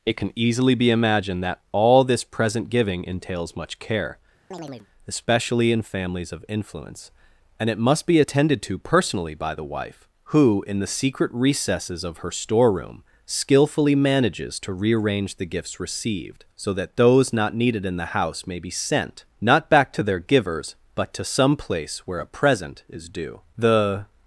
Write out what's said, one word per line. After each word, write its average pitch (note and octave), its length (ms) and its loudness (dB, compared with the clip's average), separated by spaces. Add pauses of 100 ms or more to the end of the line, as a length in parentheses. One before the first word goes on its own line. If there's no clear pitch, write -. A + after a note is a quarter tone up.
It A2+ 120 -2
can G2 180 -6
easily A#2+ 400 2
be A#2+ 140 2
imagined G#2+ 540 0
that F2+ 160 -6 (120)
all A#2+ 320 6
this B2 200 0
present A2 460 -4
giving G2+ 340 0
entails F2 520 -8
much - 240 -10
care, F2+ 380 -6 (880)
especially A#2 640 0
in A2+ 100 2
families F2+ 500 -6
of D#2+ 160 -12
influence; - 640 -10 (480)
and A2+ 100 -2
it A2 80 -2
must B2 280 2
be E3 160 4
attended C#3+ 440 2
to F#2+ 140 -6
personally F#2 560 -2
by D#2 220 -6
the D#2 100 -10
wife, C#2+ 400 -10 (200)
who, A#2 420 4
in G2+ 120 -4
the G2 80 -2
secret - 460 -2
recesses F#2 720 -2
of E2+ 140 -8
her F2 120 -8
storeroom, F#2+ 720 0 (220)
skillfully D3 720 4
manages C3+ 640 0
to G2 160 -8
rearrange G2+ 640 0
the F#2+ 100 -6
gifts E2+ 340 -8
received, F2+ 640 -6 (100)
so - 160 -6
that F#2 260 -4
those B2+ 360 6
not G#2+ 220 0
needed A#2 280 0
in F2+ 140 -4
the E2+ 160 -6
house F2 320 -2
may F2+ 140 -8
be E2+ 100 -10
sent, - 560 -4 (160)
not D3+ 300 4
back C#3+ 200 4
to - 120 -4
their G2 160 -2
givers, E2+ 560 0 (200)
but G2 200 -4
to G2 100 -8
some C#3 320 2
place - 480 -8
where F2 160 -8
a - 60 -10
present G2 640 0
is E2 180 -16
due. D#2 320 -10 (160)
The G#2 480 2 (220)